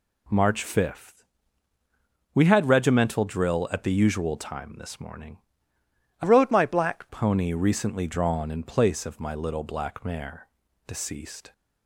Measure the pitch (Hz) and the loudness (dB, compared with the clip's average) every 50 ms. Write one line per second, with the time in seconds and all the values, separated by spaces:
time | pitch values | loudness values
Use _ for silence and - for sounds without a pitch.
0 | _ _ _ _ _ - 104 98 98 101 107 - - - - 107 92 71 - - | _ _ _ _ _ -2 2 4 4 4 2 0 -6 -2 0 0 0 0 -4 -14
1 | - - _ _ _ _ _ _ _ _ _ _ _ _ _ _ _ _ _ _ | -20 -20 _ _ _ _ _ _ _ _ _ _ _ _ _ _ _ _ _ _
2 | _ _ _ _ _ _ _ 135 156 170 214 214 160 131 131 131 127 139 127 120 | _ _ _ _ _ _ _ 4 6 6 6 4 6 4 4 4 6 4 4 4
3 | 117 - - 113 107 101 - 92 90 87 85 85 85 - - 95 - 95 95 98 | 4 2 0 -2 -2 -2 0 -2 0 0 0 -2 -2 -4 -6 -4 -2 0 2 4
4 | 104 107 92 95 85 80 76 71 - - - 69 - - - - - - - _ | 4 4 2 0 -4 -4 -4 -6 -8 -12 -12 -12 -12 -14 -16 -16 -16 -16 -14 _
5 | - 80 78 80 78 80 85 _ _ _ _ _ _ _ _ _ _ _ _ _ | -14 -14 -14 -14 -16 -16 -18 _ _ _ _ _ _ _ _ _ _ _ _ _
6 | _ _ _ _ - 180 226 262 269 - 240 202 160 - - 175 165 165 - _ | _ _ _ _ 2 4 6 6 6 4 4 2 2 2 0 -2 -2 -2 -6 _
7 | - _ - - 117 107 98 95 90 85 82 82 92 104 101 - - 104 92 95 | -18 _ -6 0 0 2 2 2 0 0 -2 0 0 0 0 0 -4 -6 -4 -4
8 | 90 82 - 90 87 85 82 80 76 78 80 82 82 - - - 120 98 80 - | -6 -4 -2 0 0 0 0 -2 -4 -6 -6 -8 -10 -4 0 2 2 2 2 -2
9 | - 82 76 - 82 76 78 76 80 80 78 78 73 71 80 78 73 71 _ - | -10 -12 -12 -10 -10 -8 -8 -6 -6 -6 -6 -6 -8 -8 -8 -8 -8 -8 _ -10
10 | - 90 87 80 71 69 - - - _ _ _ _ _ _ _ _ - 90 - | -8 -8 -8 -8 -10 -12 -14 -16 -20 _ _ _ _ _ _ _ _ -14 -12 -12
11 | - - - 73 78 - - - _ - _ _ _ _ _ _ _ | -10 -10 -10 -12 -12 -16 -18 -18 _ -20 _ _ _ _ _ _ _